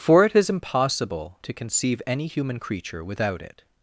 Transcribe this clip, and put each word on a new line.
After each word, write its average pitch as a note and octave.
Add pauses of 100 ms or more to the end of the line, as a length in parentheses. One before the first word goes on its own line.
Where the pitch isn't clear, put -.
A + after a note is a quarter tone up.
For E3+
it G#3+
is G3+
impossible C3
to -
conceive A#2+
any C#3+
human C3
creature F2+
without G2+
it. - (200)